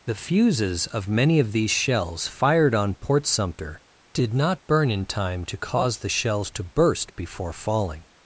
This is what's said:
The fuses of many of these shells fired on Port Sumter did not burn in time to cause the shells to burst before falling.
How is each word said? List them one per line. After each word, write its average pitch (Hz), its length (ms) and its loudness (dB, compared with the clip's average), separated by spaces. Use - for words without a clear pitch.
The 113 100 -4
fuses 135 720 2
of 101 200 -6
many 135 320 4
of 113 120 2
these 110 180 0
shells 87 580 -2
fired 147 460 2
on 101 220 2
Port 147 320 0
Sumter 85 540 -4
did 113 200 0
not 147 320 0
burn 151 240 2
in 98 160 0
time 90 400 -4
to - 120 -8
cause 127 420 -2
the - 100 -6
shells 104 420 -2
to - 120 -8
burst - 520 0
before 85 380 -8
falling. 92 520 -2